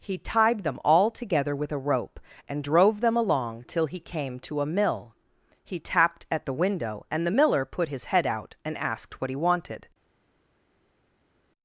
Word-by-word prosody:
He 195 -2 -4
tied 220 +1 +2
them 150 -6 -3
all 175 +8 +6
together 155 - -1
with 150 +1 -5
a 145 - -2
rope, 140 +1 -2 0.3
and 145 +1 -4
drove 185 +9 +5
them 235 -1 +3
along 125 - 0
till 165 +4 0
he 170 +4 -8
came 145 -7 -6
to 145 +3 -4
a - - 0
mill. 165 - -1 0.5
He 180 - -7
tapped 170 +1 +2
at 160 -2 -2
the 135 +2 -4
window, 170 - -2
and 160 +2 -1
the 175 +5 0
Miller 275 - +4
put 170 +2 -3
his 135 -3 -5
head - - +2
out - - -4
and - - -5
asked - - -4
what 130 - -4
he 130 - -5
wanted. 175 +4 -1
160 Hz, 180 wpm, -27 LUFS, 140-190 Hz, 0.5 s, all